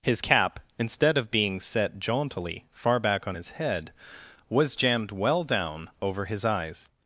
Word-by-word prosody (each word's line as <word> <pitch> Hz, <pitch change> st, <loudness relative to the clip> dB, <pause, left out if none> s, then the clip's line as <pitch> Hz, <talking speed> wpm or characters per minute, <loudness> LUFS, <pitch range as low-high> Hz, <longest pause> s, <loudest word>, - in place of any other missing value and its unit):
His -, -, +3 dB
cap, -, -, +4 dB, 0.2 s
instead 145 Hz, +7 st, +3 dB
of 120 Hz, -6 st, 0 dB
being 105 Hz, -4 st, +2 dB
set 100 Hz, +1 st, -1 dB
jauntily 110 Hz, -, -3 dB
far 120 Hz, 0 st, +1 dB
back 105 Hz, -2 st, 0 dB
on 95 Hz, -, -4 dB
his 85 Hz, -1 st, -9 dB
head, -, -, -4 dB, 0.6 s
was 140 Hz, +3 st, +3 dB
jammed 120 Hz, -5 st, +2 dB
well 140 Hz, -, +1 dB
down 85 Hz, -, -2 dB
over 100 Hz, 0 st, -3 dB
his 105 Hz, 0 st, -5 dB
eyes. 95 Hz, -8 st, -2 dB
105 Hz, 160 wpm, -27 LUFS, 95-125 Hz, 0.6 s, cap